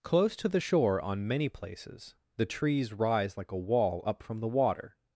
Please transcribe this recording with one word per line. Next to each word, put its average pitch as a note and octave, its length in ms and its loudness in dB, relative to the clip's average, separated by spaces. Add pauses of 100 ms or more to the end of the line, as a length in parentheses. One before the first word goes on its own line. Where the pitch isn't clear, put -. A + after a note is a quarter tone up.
Close F#3+ 340 2
to - 120 -2
the F3+ 100 0
shore B2 440 4
on G2 260 -4
many C3+ 220 -2
places - 640 -14 (220)
the A2+ 80 2
trees C#3 480 0
rise G#2 440 0
like G2 140 -8
a G2 60 -4
wall F#2 480 2
up - 180 -2
from A2+ 160 -8
the A2+ 80 -4
water. A#2+ 500 0 (180)